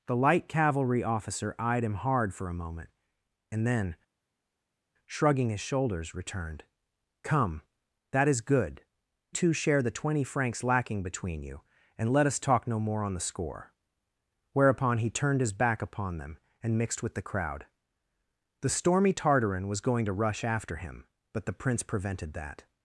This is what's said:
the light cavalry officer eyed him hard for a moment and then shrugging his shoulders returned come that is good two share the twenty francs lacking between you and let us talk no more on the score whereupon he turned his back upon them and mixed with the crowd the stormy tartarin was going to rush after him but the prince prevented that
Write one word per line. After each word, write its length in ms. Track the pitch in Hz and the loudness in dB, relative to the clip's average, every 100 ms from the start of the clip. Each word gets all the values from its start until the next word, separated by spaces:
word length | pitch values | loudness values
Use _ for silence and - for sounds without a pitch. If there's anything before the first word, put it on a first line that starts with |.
| - | 0
the 80 | |
light 320 | 123 135 175 - | 2 4 4 2
cavalry 560 | 156 151 139 127 123 | 2 2 2 2 2
officer 520 | 101 113 - - 104 - | 2 -2 -4 -6 -6 -2
eyed 240 | 117 120 | 0 0
him 100 | 113 | 0
hard 400 | 101 131 131 107 | -2 0 2 0
for 160 | - 92 | -2 -6
a 60 | |
moment 340 | 87 85 82 - _ _ _ _ _ _ | -6 -6 -10 -14 _ _ _ _ _ _
and 160 | 110 113 | -2 0
then 280 | 120 95 80 _ _ _ _ _ _ _ _ _ _ _ | 0 -2 -6 _ _ _ _ _ _ _ _ _ _ _
shrugging 440 | - 151 135 120 | 2 2 4 0
his 120 | 104 | -2
shoulders 520 | - 135 135 87 80 | -2 -2 0 -2 -6
returned 520 | 90 - 101 80 76 - _ _ _ _ _ | -8 -8 -8 -8 -10 -16 _ _ _ _ _
come 380 | - 147 104 76 _ _ _ _ _ | -2 0 0 -4 _ _ _ _ _
that 160 | 135 143 | 2 2
is 140 | 127 | 2
good 420 | - 139 82 67 _ _ _ _ _ | 2 2 2 -8 _ _ _ _ _
two 220 | - 175 | 0 0
share 280 | 156 160 143 | 2 2 2
the 100 | 120 | 2
twenty 320 | - 151 151 | -2 -2 0
francs 400 | 131 143 127 - | 0 -2 -2 -2
lacking 380 | 120 123 - 104 | 2 2 2 -4
between 400 | 90 - 95 78 | -4 -6 -6 -6
you 200 | 69 67 _ _ _ - | -8 -14 _ _ _ -4
and 140 | 110 | 2
let 160 | 139 143 | 4 4
us 100 | - | 2
talk 300 | - 117 - | 2 2 2
no 120 | 113 | -2
more 220 | 107 107 | 0 -2
on 140 | 101 92 | -2 -4
the 40 | |
score 540 | - - 80 50 - _ _ _ _ _ _ _ _ | -6 -6 -6 -8 -16 _ _ _ _ _ _ _ _
whereupon 460 | 139 135 127 131 117 | 6 6 6 2 2
he 100 | 113 | 0
turned 300 | - 143 139 | 0 0 2
his 120 | 123 | 0
back 300 | 101 120 110 | 2 0 0
upon 360 | 107 - 98 82 | -4 -6 -6 -6
them 200 | 71 78 _ _ | -10 -14 _ _
and 160 | 113 113 | -2 0
mixed 240 | 117 - | 0 -2
with 140 | - - | -4 -6
the 60 | |
crowd 440 | - 101 80 73 - _ _ _ _ _ _ _ _ _ | -4 -4 -4 -6 -12 _ _ _ _ _ _ _ _ _
the 80 | 131 | -4
stormy 440 | - 175 180 196 | 0 2 4 4
tartarin 540 | - 156 135 110 92 98 | 2 4 4 4 0 -2
was 140 | 104 | -2
going 240 | 131 120 107 | 0 2 0
to 80 | |
rush 300 | 95 110 104 | 0 0 0
after 320 | 117 110 - 80 | -2 -2 -4 -10
him 320 | 82 62 - _ _ | -10 -14 -18 _ _
but 140 | 113 - | -8 -6
the 60 | |
prince 280 | 95 139 117 | -4 -2 -2
prevented 520 | - 107 101 92 82 | -2 -4 -4 -6 -8
that 320 | 78 73 - _ _ | -8 -10 -14 _ _